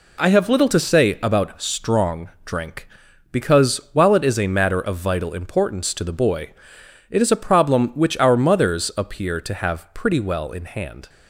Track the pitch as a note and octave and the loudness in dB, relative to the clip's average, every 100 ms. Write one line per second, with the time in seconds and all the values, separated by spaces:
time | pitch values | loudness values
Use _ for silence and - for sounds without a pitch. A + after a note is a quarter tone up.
0 | _ - F3 G3+ F#3 C4 C4+ E3+ - E3 | _ -2 4 4 4 2 4 2 4 4
1 | A2+ - A2 G#2 F#2 - - - - A2+ | 4 0 0 0 -2 -6 -8 -6 0 0
2 | F2+ E2 E2+ _ - E2+ D#2+ - - - | 0 -4 -12 _ -10 -8 -8 -14 -20 -20
3 | _ _ _ B2 - D3 C3 - _ D3 | _ _ _ -6 4 4 4 0 _ 2
4 | F#3 G3+ C#3 A2+ G2 G2 F#2+ F#2 G#2 F2 | 4 4 2 0 0 0 0 0 -4 -6
5 | F#2+ F#2 E2+ F2 F2 F3+ G3 F#2+ - - | -2 -2 -4 -8 -4 -2 -2 -4 -8 -6
6 | F2 E2 A#2+ D#2+ D2+ - - - - - | -8 -2 -2 -2 -8 -18 -20 -20 -20 -20
7 | _ G3 A3+ G#3+ - F#3 C#3+ C3 A#2+ C#3+ | _ -2 0 0 2 2 4 2 0 0
8 | D#3+ - B2+ B2 C#3 G3 G#2 E2+ - - | -2 2 2 4 2 2 2 -2 -6 -6
9 | G2 - F#2 E2+ - - F2+ E2 - - | -8 -6 -6 -6 -6 -6 -4 -6 -10 -6
10 | A3+ D#3+ G2 E2 D2 F2+ E2+ A2 D#2 A#1 | -2 -2 -2 -4 -6 -10 -12 -10 -12 -14
11 | - _ | -20 _